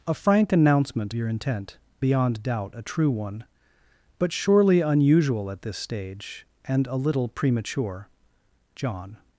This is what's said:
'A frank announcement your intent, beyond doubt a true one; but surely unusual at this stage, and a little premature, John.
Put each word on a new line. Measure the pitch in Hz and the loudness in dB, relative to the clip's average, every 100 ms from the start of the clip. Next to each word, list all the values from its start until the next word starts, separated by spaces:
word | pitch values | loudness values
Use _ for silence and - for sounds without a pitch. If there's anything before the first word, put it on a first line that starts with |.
| - | -6
'A | |
frank | 156 - 202 208 | -2 2 4 4
announcement | 180 151 143 139 117 104 | 4 6 4 2 -4 -6
your | 117 113 | -4 -4
intent, | 110 143 107 98 - _ _ | -4 -4 -6 -8 -18 _ _
beyond | 131 135 127 110 | 0 2 0 -2
doubt | 117 117 98 117 | -4 -6 -8 -12
a | |
true | - - 156 | -10 -2 0
one; | 113 104 107 - _ _ _ _ _ _ _ | 0 -6 -10 -16 _ _ _ _ _ _ _
but | 180 | -4
surely | - - 202 196 180 | -2 4 6 6 4
unusual | 151 147 143 160 143 113 98 | 4 4 6 6 4 -2 -4
at | 98 | -8
this | 110 95 | -10 -10
stage, | - 110 95 98 - - _ _ - | -8 -8 -8 -12 -14 -18 _ _ -4
and | 135 127 | -2 0
a | 131 | -2
little | 143 139 120 | -2 -2 -4
premature, | - 139 117 110 - 110 92 101 _ _ _ _ _ _ | -2 0 0 -2 -6 -6 -8 -14 _ _ _ _ _ _
John. | - 131 95 95 110 _ | -8 -6 -6 -12 -18 _